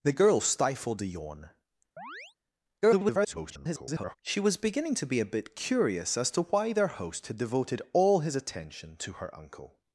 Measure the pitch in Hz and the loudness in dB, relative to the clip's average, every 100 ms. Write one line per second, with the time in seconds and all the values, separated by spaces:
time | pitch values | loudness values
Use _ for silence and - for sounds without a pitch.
0 | 143 139 202 143 - - 135 131 120 107 | 0 6 6 6 2 2 0 0 -4 -4
1 | 98 87 76 76 76 _ _ _ _ 640 | -4 -6 -10 -12 -16 _ _ _ _ -16
2 | 932 - - _ _ _ _ _ 214 202 | -16 -16 -18 _ _ _ _ _ 6 6
3 | 202 202 - 82 80 71 69 165 - 156 | 4 2 0 -2 -10 -8 -6 -6 -6 -6
4 | - - - 202 202 - 214 214 320 269 | -6 -10 -4 2 2 2 0 -2 -2 -4
5 | 139 127 104 113 - - - 254 151 90 | 0 0 0 -2 -6 -10 -2 2 2 0
6 | 85 120 127 - 170 202 220 208 202 - | -2 -2 0 0 2 0 2 0 0 -2
7 | 87 - - 110 120 131 127 120 - 175 | -8 -8 -10 -6 0 0 0 -4 0 4
8 | 196 196 156 135 - 92 78 - 80 80 | 4 4 2 -4 -6 -10 -12 -14 -16 -10
9 | - 92 95 - 78 - 65 _ _ | -10 -8 -10 -12 -18 -16 -18 _ _